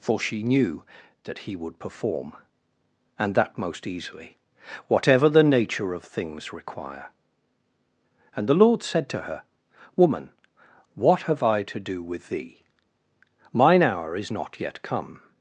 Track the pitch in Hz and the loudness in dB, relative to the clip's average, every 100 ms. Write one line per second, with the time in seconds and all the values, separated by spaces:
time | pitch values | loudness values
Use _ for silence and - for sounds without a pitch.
0 | - 110 - 107 117 135 104 76 _ - | -2 -2 -4 -4 0 2 2 -2 _ -20
1 | - _ - - - 92 82 - 95 - | -20 _ -12 -12 -10 -10 -10 -10 -14 -6
2 | 113 78 69 - _ _ _ _ _ _ | -4 -4 -8 -16 _ _ _ _ _ _
3 | _ - 104 110 110 - 92 82 - 90 | _ -4 0 0 -2 -4 -8 -8 -10 -10
4 | - 80 80 _ _ _ - - _ 107 | -12 -16 -20 _ _ _ -20 -20 _ 2
5 | - 131 151 156 151 131 107 - 98 87 | 6 6 8 6 6 4 2 -4 -6 -6
6 | - - 82 78 - 82 - - 69 69 | -8 -8 -8 -10 -12 -14 -12 -12 -12 -12
7 | 69 _ _ _ _ _ _ _ _ _ | -16 _ _ _ _ _ _ _ _ _
8 | _ _ _ - 107 160 226 220 - 170 | _ _ _ -6 0 4 4 4 -2 -4
9 | 139 95 80 76 _ _ _ _ - - | -4 -8 -8 -12 _ _ _ _ -8 2
10 | 175 90 67 _ _ _ _ _ _ - | 4 2 -6 _ _ _ _ _ _ 2
11 | 127 175 - 147 120 107 101 107 98 92 | 4 4 0 0 2 0 -2 -8 -6 -8
12 | 85 87 - 85 65 _ _ _ _ _ | -6 -10 -6 -8 -8 _ _ _ _ _
13 | _ _ _ _ _ 113 143 185 147 92 | _ _ _ _ _ 4 6 6 4 0
14 | 80 90 101 104 - - 78 - - 120 | -6 -6 -6 -8 -8 -8 -10 -10 -8 -6
15 | 67 69 _ _ | -6 -18 _ _